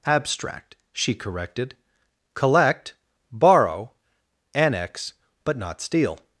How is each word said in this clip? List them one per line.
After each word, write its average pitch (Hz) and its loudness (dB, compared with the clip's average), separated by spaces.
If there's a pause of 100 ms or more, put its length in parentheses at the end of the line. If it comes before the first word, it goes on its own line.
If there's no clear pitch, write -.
"Abstract," - -4 (160)
she - -4
corrected, 98 -8 (580)
"collect, 143 2 (360)
borrow, 113 4 (640)
annex 131 -2 (300)
but 151 -2
not 90 -10
steal." 120 -2 (200)